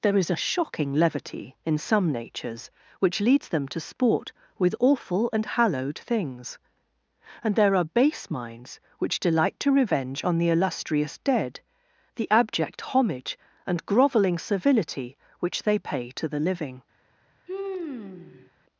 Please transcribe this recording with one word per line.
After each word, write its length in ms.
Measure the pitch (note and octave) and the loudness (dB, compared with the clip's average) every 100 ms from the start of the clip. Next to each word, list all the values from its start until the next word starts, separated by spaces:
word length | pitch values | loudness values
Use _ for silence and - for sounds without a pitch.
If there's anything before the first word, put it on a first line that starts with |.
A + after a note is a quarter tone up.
There 160 | G#3 G3 | 2 2
is 140 | F3 | 2
a 100 | E3+ | -2
shocking 520 | - - D#4+ - C#3 | -2 -2 -4 -2 0
levity 600 | C#3 E3 - - - C3 _ | 2 2 0 -10 -12 -14 _
in 140 | - D3+ | -2 -2
some 340 | - G#3+ F3+ | 2 2 2
natures 600 | B2 A#2 - B2 A#2 - _ _ _ | -2 -6 -10 -8 -10 -14 _ _ _
which 220 | F3+ - | 0 2
leads 280 | G#3 C#4 - | 2 2 2
them 200 | D#3 C3+ | -4 -2
to 140 | D#3+ | -6
sport 500 | - - B3 E3+ - _ _ _ | -10 0 2 2 -2 _ _ _
with 180 | F3+ - | 0 4
awful 500 | B3+ C#4+ - F#3 A#3 | 2 2 0 -2 0
and 100 | A3 | -2
hallowed 540 | A3 - A#3 C3+ C3+ D#3 | -2 0 2 2 -4 -6
things, 600 | - A#3 D3 B2 B2 - _ _ _ _ _ _ - - | -4 -2 -2 -8 -14 -16 _ _ _ _ _ _ -20 -6
and 120 | A3 G3+ | -2 2
there 200 | G3+ F#3+ | 4 4
are 80 | |
base 460 | E3 A#3 C#4+ - - | 2 2 2 0 -8
minds 500 | C3+ A#2 A#2 B2+ - _ _ | -6 -6 -12 -16 -20 _ _
which 220 | - - | -4 -2
delight 400 | F3 D#3+ D#3+ _ | 0 2 2 _
to 120 | C#4+ | 2
revenge 520 | C#4 A#3+ C#3+ C3 C3+ | 2 2 0 -2 -4
on 140 | F3+ E3+ | 0 2
the 120 | E3+ | 2
illustrious 680 | E3 F#3 - - D3 D3 - | 2 2 -2 -2 -2 -2 -4
dead 420 | - B3 B2+ - _ _ _ _ _ - | 0 0 -2 -8 _ _ _ _ _ -8
the 160 | A3+ | 2
abject 500 | G#3+ A#3 - - - | 4 4 -2 -4 -6
homage 560 | - C4 A#3 B2+ - - _ _ - | -2 0 2 -2 -8 -14 _ _ -4
and 200 | F3+ - | -4 2
grovelling 520 | G#3 C#4 A3+ F#3+ F3 | 2 4 4 2 0
servility 800 | - G3 C#4 B3+ E3+ - B2 - _ _ | -2 0 2 2 0 -6 -10 -12 _ _
which 240 | F3 - | -4 -2
they 140 | - G#3 | 0 0
pay 340 | - C#3 A#2+ | -2 -6 -6
to 180 | - D3+ | -6 -4
the 100 | D3 | -2
living. 420 | E3 F3+ C#3 B2+ _ _ _ _ _ _ - G4 G4 F#4+ D#4+ B3 G3+ F3 D#3 C#3 C3 _ _ | -2 -2 -6 -10 _ _ _ _ _ _ -10 -8 -6 -8 -8 -10 -12 -14 -18 -20 -20 _ _